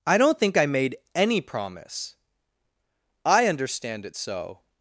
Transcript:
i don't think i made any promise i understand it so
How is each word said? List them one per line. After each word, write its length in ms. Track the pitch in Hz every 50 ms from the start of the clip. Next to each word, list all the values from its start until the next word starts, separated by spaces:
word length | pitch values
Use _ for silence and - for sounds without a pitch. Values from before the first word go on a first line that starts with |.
| _
i 120 | 156 180
don't 220 | 214 262 302 320 -
think 180 | 220 196 180
i 100 | 185 151
made 300 | 143 139 131 135 131 127 - _ _ _
any 260 | 165 196 226 233 190
promise 760 | - - - 113 101 95 92 85 - - - - - - _ _ _ _ _ _ _ _ _ _ _ _ _ _ _ _ _ _ _ _ _ _ _
i 220 | 156 185 226 247
understand 580 | 214 165 135 135 127 - - - 117 113 107 98
it 120 | 98 -
so 460 | - - 113 98 90 87 90 95 _ _ _ _ _